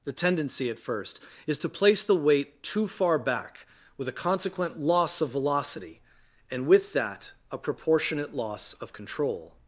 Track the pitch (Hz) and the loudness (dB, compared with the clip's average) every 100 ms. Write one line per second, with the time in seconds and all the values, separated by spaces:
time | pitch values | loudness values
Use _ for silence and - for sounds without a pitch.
0 | - 131 180 180 143 - 127 110 - 110 | -6 -2 0 0 -2 -2 -2 -4 -6 -6
1 | 92 - - - - 147 165 - 202 208 | -6 -10 -14 -10 -4 -2 -4 4 4 4
2 | - 185 147 143 135 _ - 214 208 - | 4 4 6 4 2 _ -2 0 -2 0
3 | 180 156 120 117 90 - - - - - | 2 2 2 -2 -6 -18 -20 -20 -20 -8
4 | 127 123 175 190 185 180 175 165 147 175 | -6 -2 -2 0 -2 -4 -6 -2 2 4
5 | 165 - 143 131 139 143 147 - 87 80 | 2 0 -2 0 0 0 0 -4 -8 -16
6 | _ _ _ _ _ 127 135 190 190 139 | _ _ _ _ _ -6 6 4 6 -2
7 | 110 98 - - _ 139 - 131 - 160 | -2 -6 -14 -16 _ -6 -4 -4 2 2
8 | - 151 147 139 110 104 - - 113 - | 2 -4 -4 -6 -6 -4 -6 -6 -12 -12
9 | 101 - 143 92 80 - | -10 -2 -2 -2 -10 -20